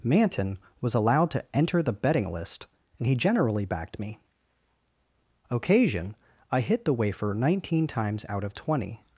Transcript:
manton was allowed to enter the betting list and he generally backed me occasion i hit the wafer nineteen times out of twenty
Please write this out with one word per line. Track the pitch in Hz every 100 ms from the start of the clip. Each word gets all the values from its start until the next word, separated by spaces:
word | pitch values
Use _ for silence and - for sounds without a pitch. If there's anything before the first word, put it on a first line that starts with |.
manton | 117 175 220 - 98 98 _ _
was | 123
allowed | 117 107 139 170
to | - -
enter | 131 151 175
the | 139
betting | 101 131 156 92
list | 85 85 - - _ _ _
and | 120
he | 131
generally | 170 233 123 107
backed | 98 85 82 -
me | 104 - _ _ _ _ _ _ _ _ _ _ _ _ _
occasion | 120 - 214 233 92 90 - _ _ _
i | 127
hit | 117 233
the | -
wafer | 120 104 - 104
nineteen | 104 135 190 - 165 156
times | - 107 107 -
out | 101
of | 101
twenty | - - 151 95 110 _